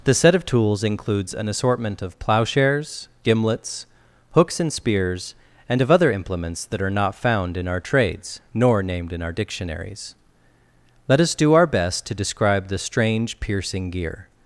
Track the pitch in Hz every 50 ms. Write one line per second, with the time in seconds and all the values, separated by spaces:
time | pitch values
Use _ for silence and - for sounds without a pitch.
0 | - 139 131 - - 165 180 180 170 - 131 120 110 104 104 101 110 107 104 101
1 | - - 104 101 98 - - - 107 107 101 - - 127 123 117 117 107 101 -
2 | 101 90 - _ - - 107 113 117 - - 139 135 135 143 147 151 - - -
3 | - _ _ _ _ 113 113 113 110 110 113 - - - - - - _ _ _
4 | _ _ _ _ _ _ - 156 175 - - - 170 156 - - - 120 104 98
5 | 92 90 90 90 - - - _ _ _ _ _ _ - 120 127 135 120 165 185
6 | 175 139 101 98 87 - 92 87 85 82 87 - - _ - 98 98 95 98 101
7 | 101 95 98 - - 123 113 101 92 90 85 90 90 90 90 90 - - - 139
8 | 117 90 85 90 - - - - _ _ - 113 123 123 117 101 95 92 90 87
9 | 85 85 87 85 85 85 82 107 107 - - - 98 85 80 85 90 95 92 -
10 | - - - _ _ _ _ _ _ _ _ _ _ _ _ _ _ _ _ _
11 | _ - 131 143 170 165 - - 156 151 156 165 180 156 123 98 87 90 - -
12 | - - 101 98 98 - - - 113 101 101 98 95 95 98 92 - - - 123
13 | 113 110 110 110 117 113 - _ - - 101 98 92 - - 92 92 90 87 90
14 | 85 78 - - - _ _ _ _